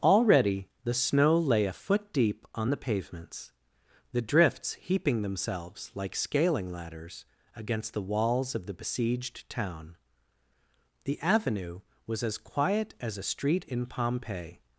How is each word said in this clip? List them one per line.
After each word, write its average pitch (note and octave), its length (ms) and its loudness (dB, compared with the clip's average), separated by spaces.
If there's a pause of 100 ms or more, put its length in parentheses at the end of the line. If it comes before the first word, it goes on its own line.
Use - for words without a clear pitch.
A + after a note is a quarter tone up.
Already C#3+ 640 6 (160)
the A#2+ 120 -2
snow D3 420 4
lay B2 280 4
a F#2 80 -2
foot - 380 -2
deep A2 440 0
on A2+ 160 0
the C#3 80 0
pavements, F#2 760 -6 (600)
the B2 100 0
drifts D3+ 520 4
heaping A2+ 480 0
themselves F#2+ 720 -6
like G2 220 -6
scaling C#3 560 0
ladders E2 540 -10 (280)
against A2 380 -6
the G#2 100 -2
walls A#2 520 0
of F#2+ 120 -4
the G2 60 -8
besieged B2 800 -4
town. E2+ 460 -6 (1080)
The - 160 -4
Avenue G#2+ 640 0 (240)
was A2+ 180 -4
as A2+ 140 -4
quiet G#3 640 -2
as G#2+ 180 -6
a G2 40 -8
street D#3+ 440 -2
in B2 200 -4
Pompeii. A#2+ 760 -4 (160)